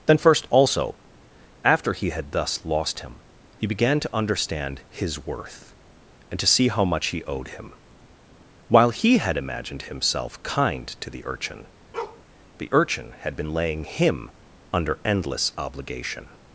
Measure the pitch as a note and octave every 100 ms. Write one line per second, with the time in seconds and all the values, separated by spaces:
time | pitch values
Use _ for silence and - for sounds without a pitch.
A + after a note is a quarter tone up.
0 | - D#3 E3 D3+ - B2 C#3 - A#1+ -
1 | - - - - - - - D#3+ B2 F#2+
2 | F2+ D#2+ C#2+ E2 D2+ - D#2+ D#2 D#2 -
3 | C2 A#1 - - - - G#2 G#2 A#2 D3
4 | - A2 G#2+ G2 - D#2 C#2 C2+ - -
5 | F2+ D2 D2 B1 - - - - - -
6 | - - - G#2+ - - B2 G#2+ F#2 D#2+
7 | - E2+ D2 C2+ C2 - C#2+ - - -
8 | - - - - - - - A2+ A#2+ -
9 | A3+ B3 G#2 D2+ C2+ A#1+ - C#2 - C#2
10 | - C#2+ A#1+ - - - C3 C2+ A#1+ -
11 | - - - B1+ - - - - - -
12 | - - - - - - - C#3 E3+ -
13 | A1+ - D#2 D2 D#2 D#2+ E2+ D#2 D#2 -
14 | E3+ C#2+ A1 - - - - F2+ D2+ C#2+
15 | A2 G2+ D2 B1 - - C#2 C2+ C2+ B1+
16 | - - - - -